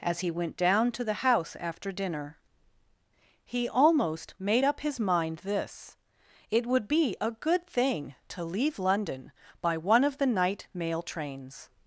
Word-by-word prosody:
As 170 0 -1
he 180 -2 -1
went 170 -1 -4
down 205 +7 +4
to 245 - -3
the 215 -2 -1
House 235 -7 +2
after 170 +3 -6
dinner, 160 -6 -5 1.1
he 245 -1 -2
almost 265 - +3
made 220 +7 +3
up 285 +1 +2
his 295 -4 -3
mind 170 -5 0
this 200 +1 -5 0.5
it 230 +2 +2
would 250 -4 +1
be 300 - +2
a 225 +2 -1
good 340 +10 0
thing 245 - -1
to 175 - -7
leave 205 - -1
London 190 - -1 0.3
by 170 -1 +1
one 220 +10 +5
of 285 -1 0
the 275 - +1
night 195 -4 +1
mail 165 -1 -2
trains. 135 -5 -9
195 Hz, 160 wpm, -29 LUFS, 170-245 Hz, 1.1 s, one